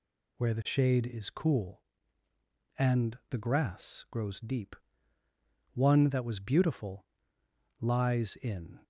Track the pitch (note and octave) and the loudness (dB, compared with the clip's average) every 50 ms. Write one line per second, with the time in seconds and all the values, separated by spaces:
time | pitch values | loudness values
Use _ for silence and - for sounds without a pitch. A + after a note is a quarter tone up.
0 | _ _ _ _ _ _ _ _ B2 A#2 A2 A2 G#2+ - - - C3 B2+ B2+ B2 | _ _ _ _ _ _ _ _ -2 0 0 -2 -4 -2 2 2 4 4 4 2
1 | A#2 B2 A#2+ A2+ G#2 - _ - - D#3+ D3+ A#2+ F#2+ F#2 - _ _ _ _ _ | 2 0 -6 -8 -10 -10 _ -2 0 2 2 2 0 -4 -10 _ _ _ _ _
2 | _ _ _ _ _ _ _ _ _ _ _ _ _ _ _ - C3+ C3 B2+ B2 | _ _ _ _ _ _ _ _ _ _ _ _ _ _ _ 0 2 2 4 2
3 | A#2+ A2+ A#2 - _ _ - A2 G2+ A#2 B2+ D3+ D3+ G2 F#2 - - - - - | 2 0 -4 -8 _ _ -8 -6 -2 0 0 0 0 -2 -6 -10 -16 -16 -16 -16
4 | - _ - A#2 A2 G2+ F#2+ - A2+ A2+ C3 B2 G2 _ - - _ _ _ _ | -16 _ -6 -6 -6 -4 -6 -8 -6 -4 -4 -4 -6 _ -14 -20 _ _ _ _
5 | _ _ _ _ _ _ _ _ _ _ _ _ _ _ _ A#2+ C3 C#3 C#3+ D3 | _ _ _ _ _ _ _ _ _ _ _ _ _ _ _ 2 4 6 6 6
6 | D3 C#3+ C3 C3 A#2+ A#2+ A2 F#2+ G2 G2 C3 E3 F#3 E3+ - - - G2 F#2+ G2 | 6 4 2 0 -2 -4 -6 -6 -2 0 2 2 2 2 -2 -4 -8 -10 -10 -10
7 | _ _ _ _ _ _ _ _ _ _ _ _ _ _ _ _ A#2 A#2 B2 B2 | _ _ _ _ _ _ _ _ _ _ _ _ _ _ _ _ 0 0 2 2
8 | B2 B2 B2 A#2+ A2+ G#2 - - - A#2+ G2+ F2 E2 - - - _ | 2 2 0 0 -2 -4 -6 -6 -6 -6 -4 -4 -8 -12 -16 -20 _